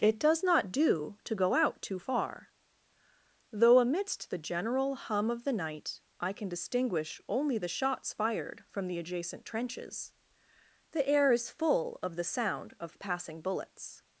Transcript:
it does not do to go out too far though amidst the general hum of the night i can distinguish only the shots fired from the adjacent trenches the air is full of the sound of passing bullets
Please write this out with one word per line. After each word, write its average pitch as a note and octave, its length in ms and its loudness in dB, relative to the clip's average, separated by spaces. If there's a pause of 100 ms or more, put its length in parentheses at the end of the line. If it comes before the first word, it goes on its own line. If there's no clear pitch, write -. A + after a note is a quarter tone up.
it G#3+ 180 4
does D#4 220 4
not E4 300 4
do G3+ 540 2
to A3 100 -2
go F#3 180 2
out D4+ 300 2
too F#3+ 160 -4
far G3 500 -4 (1000)
though A#3 260 8
amidst C#4+ 540 0
the F3 80 -4
general A#3+ 560 -2
hum A3 340 0
of A#3+ 140 -4
the C#4 100 0
night D#3 480 -4 (180)
i F#3 140 -2
can G3+ 160 -6
distinguish F3 800 -2
only C4+ 300 0
the F3 80 -4
shots - 440 -2
fired G#3 560 -4
from F#3+ 200 -4
the F3+ 100 -4
adjacent E3+ 480 -6
trenches - 680 -6 (760)
the D4 180 0
air C#4+ 240 4
is A#3+ 200 0
full A#3 500 0
of E3+ 140 -4
the E3+ 80 -2
sound F#3 560 -4
of - 180 -8
passing E3+ 440 -8
bullets - 600 -6 (180)